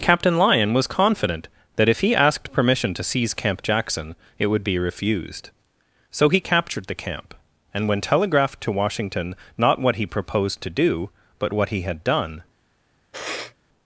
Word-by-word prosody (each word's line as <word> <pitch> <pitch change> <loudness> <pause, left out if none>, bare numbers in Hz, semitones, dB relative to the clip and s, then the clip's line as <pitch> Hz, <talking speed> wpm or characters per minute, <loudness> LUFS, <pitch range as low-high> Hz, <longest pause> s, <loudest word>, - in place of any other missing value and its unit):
Captain 175 0 +4
Lyon 115 - +5
was 130 +1 +3
confident 185 - 0 0.3
that 110 0 +4
if 115 - +4
he 220 +5 +3
asked 145 +1 +3
permission 130 -7 +2
to 90 - -6
seize 115 +3 0
Camp - - -2
Jackson, 80 +1 -2 0.2
it 105 - +1
would 105 0 0
be 95 -3 -1
refused. 90 +2 -4 0.6
So 150 - +4
he 190 +4 +4
captured 170 - 0
the - - -5
camp, - - -9 0.4
and 105 +1 -2
when 100 -1 +1
telegraphed 140 - +2
to 110 - -2
Washington 100 -3 -3 0.2
not 120 +3 +3
what 125 -2 +2
he 110 - -2
proposed 100 +1 -3
to - - -6
do, - - 0 0.3
but - - -3
what 105 -1 0
he 100 -4 -3
had 85 -3 -7
done. 80 +1 -1
105 Hz, 165 wpm, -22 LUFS, 95-135 Hz, 0.6 s, Lyon